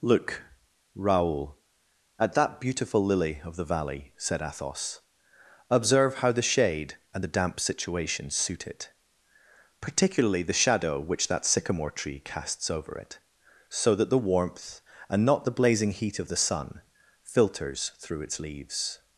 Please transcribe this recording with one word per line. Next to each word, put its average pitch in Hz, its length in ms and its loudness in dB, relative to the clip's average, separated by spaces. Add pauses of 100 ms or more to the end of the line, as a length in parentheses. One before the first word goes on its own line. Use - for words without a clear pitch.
"Look, - 380 4 (540)
Raoul, 87 640 0 (580)
at 110 160 0
that - 260 2
beautiful 123 460 0
lily 85 380 0
of 82 120 -10
the 85 140 -6
valley," 71 480 -4
said 80 240 -4
Athos; - 600 -8 (680)
"observe 131 460 4
how 123 160 2
the 120 100 0
shade 80 560 0 (160)
and 95 100 -4
the 82 140 -4
damp 90 240 0
situation 80 720 -4
suit - 380 -4
it, - 240 -14 (880)
particularly 113 640 2
the 87 80 -2
shadow 82 480 2
which 85 260 -2
that - 180 -2
sycamore 78 460 0
tree 69 300 -8
casts - 500 -8
over 80 260 -6
it, - 220 -14 (500)
so - 280 4
that 107 120 2
the 131 100 4
warmth, 92 640 0 (260)
and 101 160 2
not 139 200 4
the 120 140 -2
blazing 110 320 4
heat 98 300 -4
of 82 80 -8
the 87 80 -4
sun, - 440 -4 (440)
filters 82 760 0
through 76 240 -8
its 73 160 -8
leaves." 73 640 -8 (160)